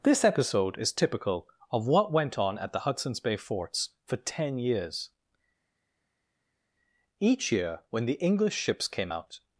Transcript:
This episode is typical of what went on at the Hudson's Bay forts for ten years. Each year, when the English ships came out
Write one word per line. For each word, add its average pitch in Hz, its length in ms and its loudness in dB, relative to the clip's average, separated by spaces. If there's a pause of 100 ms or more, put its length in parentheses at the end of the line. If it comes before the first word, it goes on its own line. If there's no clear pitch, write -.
This 277 220 4
episode 110 540 2
is 110 120 0
typical 101 560 0 (240)
of 110 140 0
what 175 260 4
went 151 240 0
on 98 220 0
at 95 160 -6
the 98 60 -2
Hudson's 135 400 -2
Bay 110 180 0
forts - 520 -4 (180)
for 127 100 -2
ten 143 400 -4
years. 113 540 -2 (2000)
Each 247 280 2
year, 87 300 0 (120)
when 117 160 -2
the 117 140 -2
English 202 340 2
ships - 340 -2
came 92 240 -4
out - 300 -8 (180)